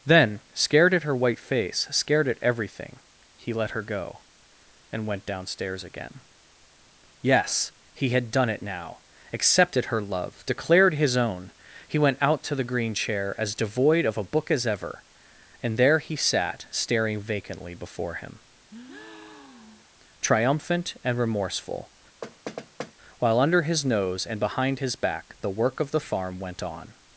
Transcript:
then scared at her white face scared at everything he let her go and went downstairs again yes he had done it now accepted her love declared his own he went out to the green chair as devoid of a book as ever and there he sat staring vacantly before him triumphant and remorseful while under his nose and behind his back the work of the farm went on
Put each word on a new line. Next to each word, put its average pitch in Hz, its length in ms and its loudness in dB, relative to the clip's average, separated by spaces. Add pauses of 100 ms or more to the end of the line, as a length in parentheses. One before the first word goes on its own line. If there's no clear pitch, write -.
then 127 340 6 (140)
scared 170 400 4
at 175 100 0
her 151 120 0
white 123 240 2
face - 520 -2
scared 147 360 2
at 123 140 0
everything 117 560 -2 (380)
he - 180 -8
let 110 180 -2
her 113 120 -4
go 101 340 -6 (760)
and 110 160 -4
went 101 180 -4
downstairs 95 580 -6
again - 380 -12 (1000)
yes - 500 2 (220)
he 131 160 -2
had 123 220 0
done 127 160 2
it 107 140 -4
now 90 360 -10 (360)
accepted - 520 2
her 110 160 -2
love 98 320 -4 (120)
declared 175 480 4
his 139 240 2
own 98 340 -2 (360)
he 151 100 -2
went 143 240 4
out 143 220 2
to 147 120 -4
the 131 80 0
green 120 300 -2
chair 101 440 -2
as 107 180 -2
devoid 131 500 2
of 113 120 0
a 104 60 -2
book - 260 -2
as 127 160 0
ever 101 360 -4 (600)
and 113 140 -2
there 143 240 6
he 156 160 -6
sat - 560 -2
staring 110 480 0
vacantly 95 540 -6
before 87 400 -8
him - 260 -12 (1800)
triumphant 147 840 0
and 123 160 0
remorseful 101 720 -2 (1300)
while 117 220 4
under 165 220 4
his 151 220 -2
nose 98 440 0
and 107 100 -6
behind 131 400 -2
his 131 160 -4
back 82 460 -4
the 101 100 -2
work 113 300 -2
of 143 100 -2
the 156 100 0
farm 92 380 -4
went 92 240 -8
on 82 300 -10 (240)